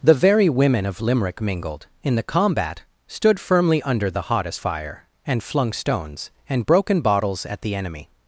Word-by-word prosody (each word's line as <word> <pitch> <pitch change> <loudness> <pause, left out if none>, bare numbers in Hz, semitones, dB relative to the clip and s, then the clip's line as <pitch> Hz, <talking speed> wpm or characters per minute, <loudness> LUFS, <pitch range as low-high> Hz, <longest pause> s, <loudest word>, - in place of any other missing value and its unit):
The 160 +3 +8
very 195 +6 +5
women 130 -7 +2
of 100 0 -6
Limerick 110 -4 -1
mingled, 85 -7 -5 0.2
in 135 -4 0
the 115 - -1
combat, 195 +6 0 0.2
stood 215 -4 +2
firmly 175 -4 +3
under 115 -8 -1
the 95 - -6
hottest - - -1
fire, - - -7 0.2
and 120 -6 -1
flung 130 -4 -1
stones 75 -7 -4 0.2
and 125 -5 -1
broken 185 +3 +3
bottles 100 - 0
at 105 - -9
the 105 -2 -3
enemy. 90 -6 -8
120 Hz, 175 wpm, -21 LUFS, 100-160 Hz, 0.2 s, The